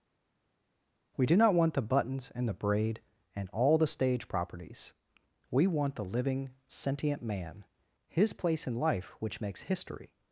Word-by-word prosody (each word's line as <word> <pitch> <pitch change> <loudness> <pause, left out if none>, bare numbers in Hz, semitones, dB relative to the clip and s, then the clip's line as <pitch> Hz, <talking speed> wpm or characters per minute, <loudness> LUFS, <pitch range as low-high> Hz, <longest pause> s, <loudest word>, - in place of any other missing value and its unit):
We 130 - +3
do 170 - +5
not 220 -3 +7
want 165 -2 +4
the 140 - +2
buttons 130 +2 0
and 125 0 -2
the - - -1
braid 105 +2 -1 0.3
and 100 -2 -6
all 135 +9 +4
the 160 0 +3
stage 130 -5 +1
properties; 90 -1 -6 0.6
we 140 +9 +4
want 145 -6 0
the 105 - -5
living, 130 +6 -2 0.2
sentient 145 +2 +1
man, 100 -4 -6 0.4
his 205 +5 +4
place 165 -4 0
in 120 - -2
life 95 -5 -1
which 110 0 -5
makes 100 -2 -3
history. 185 -2 -4
130 Hz, 155 wpm, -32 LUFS, 105-150 Hz, 0.6 s, not